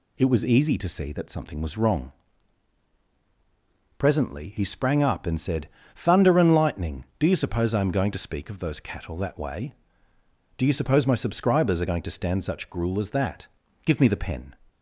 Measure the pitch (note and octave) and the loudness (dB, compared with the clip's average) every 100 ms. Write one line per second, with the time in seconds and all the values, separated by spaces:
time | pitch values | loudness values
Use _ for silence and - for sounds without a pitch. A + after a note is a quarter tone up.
0 | _ _ C3+ A#2+ - A#2+ D3+ B2 F2+ - | _ _ 2 2 4 2 4 0 -2 -4
1 | D2 C#2+ - D#2+ - D2+ D#2 G#2 A2 F2 | -4 -8 -8 -10 -8 -6 -6 0 0 0
2 | C2+ _ _ _ _ _ _ _ _ _ | -4 _ _ _ _ _ _ _ _ _
3 | _ _ _ _ _ _ _ _ _ _ | _ _ _ _ _ _ _ _ _ _
4 | C#3 D3 B2 C#2+ E2+ - G2 - C3 D3 | 2 2 -2 -4 -10 -4 -2 0 0 2
5 | C#3+ F2+ - D#2+ - E2 D2 _ - - | 2 0 -2 -2 -2 -4 -6 _ -20 -2
6 | - F#3 F#3 F3 E3+ D#3+ D#3 G#2 E2 C2+ | 4 6 6 6 6 4 2 -2 -6 -6
7 | - _ D#3+ F#3+ - A#2 A#2 G#2+ G2 F#2 | -14 _ 0 2 0 0 0 0 0 0
8 | G2+ - - D2+ - G2+ E2+ D2 - - | 0 -2 -6 -8 -8 -8 -8 -8 -10 -14
9 | - E2 F#2+ - D2 D2+ C3+ _ _ _ | -10 -6 -6 -6 -8 -8 -10 _ _ _
10 | _ _ _ _ _ - C3 C#3 C3 C#3 | _ _ _ _ _ -2 0 0 2 2
11 | C3 A#2+ A2 - B2 C#3 C3 E2+ F2 F2 | 2 0 0 -2 0 2 2 0 0 -2
12 | D#2+ - F2+ F#2 - D#2+ - F2 F2 F#2+ | -2 -4 -2 -2 -2 -8 -8 -4 -2 -2
13 | G2+ C3+ B2+ - - _ _ _ - D3+ | -4 -4 -4 -8 -20 _ _ _ -2 4
14 | B2+ G2 - C2+ C2 - _ _ | 4 2 -4 -6 -10 -20 _ _